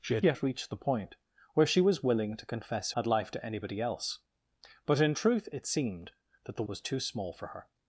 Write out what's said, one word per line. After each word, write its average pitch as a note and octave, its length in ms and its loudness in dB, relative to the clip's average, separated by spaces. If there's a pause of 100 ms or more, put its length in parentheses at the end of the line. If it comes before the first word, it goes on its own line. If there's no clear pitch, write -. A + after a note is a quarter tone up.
She - 140 0
had G#3 100 2
yet D#3 180 4
reached - 280 -2
the A2 60 -6
point A2+ 400 -2 (380)
where D#3 120 8
she F3+ 160 4
was F#3 200 4
willing A2 360 2
to - 80 -18
confess A2+ 500 -6
at A2+ 100 0
life A2 240 2
to - 140 -8
anybody G#2 360 -6
else, - 380 -4 (680)
but D3 160 2
in D3+ 140 4
truth A3+ 380 2
it C3+ 120 -8
seemed F#2+ 460 -2 (340)
that G2 120 -10
the A#2 120 -2
was G2 140 -8
too - 180 -4
small F#2+ 320 -6
for F2+ 160 -12
her. - 200 -14 (200)